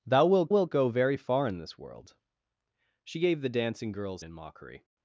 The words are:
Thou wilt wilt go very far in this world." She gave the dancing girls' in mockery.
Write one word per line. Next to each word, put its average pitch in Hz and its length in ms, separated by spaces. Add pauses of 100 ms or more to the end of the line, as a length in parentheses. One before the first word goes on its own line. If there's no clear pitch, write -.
Thou 131 200
wilt 180 260
wilt 196 240
go 135 180
very 127 280
far 131 300
in 95 120
this 78 200
world." 60 380 (880)
She - 160
gave 165 220
the 135 80
dancing 117 440
girls' 95 320
in 82 100
mockery. 78 520 (200)